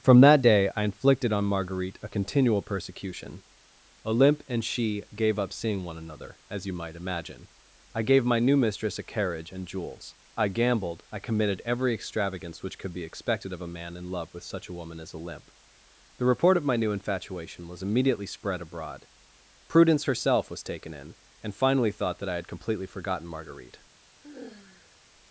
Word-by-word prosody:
From 125 -1 +11
that 145 +1 +11
day 105 -6 +6
I 105 - -1
inflicted 120 +2 +2
on 100 -1 +1
Marguerite 95 -2 -2
a 105 - -8
continual 110 +1 +2
persecution. 95 -1 -8 0.6
Olympe 135 +7 +5
and 120 -3 -2
she 110 -3 -1
gave 110 -1 +1
up 100 -2 -2
seeing 105 -5 -3
one 80 -2 -9
another, 80 -1 -13
as 100 -2 -6
you 95 - -4
might 85 -2 -8
imagine. 85 -2 -7 0.5
I 115 - -1
gave 135 +3 +5
my 120 -1 +3
new 135 +4 +5
mistress 110 -5 0
a - - -5
carriage 90 -6 -4
and 95 -1 -9
jewels. 95 -1 -9 0.2
I 105 -2 +3
gambled, 110 -6 0
I 105 - -7
committed 105 -3 -1
every 120 +1 +1
extravagance 95 -6 -5
which 95 - -8
could 95 -3 -8
be 90 -1 -7
expected 80 - -4
of - - -8
a 90 - -8
man 85 0 -10
in 90 0 -10
love 85 -3 -6
with 85 - -12
such - - -9
a - - -8
woman 80 -1 -11
as 80 - -13
Olympe. 80 -2 -11 0.6
The 125 - -2
report 175 +9 +5
of 175 - +1
my 130 -4 +2
new 110 -2 +1
infatuation 95 -4 -6
was 90 +1 -13
immediately 115 +1 +1
spread 95 -2 -5
abroad. 80 - -10 0.6
Prudence 165 -3 +6
herself 135 -4 +2
was - - -8
taken - - -9
in, - - -15 0.3
and 105 -2 -6
finally 130 -2 +3
thought 90 -4 -4
that 100 - -6
I 90 - -2
had 85 - -7
completely 95 +2 -5
forgotten 95 -3 -6
Marguerite. 80 -6 -13
100 Hz, 180 wpm, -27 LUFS, 90-115 Hz, 0.6 s, From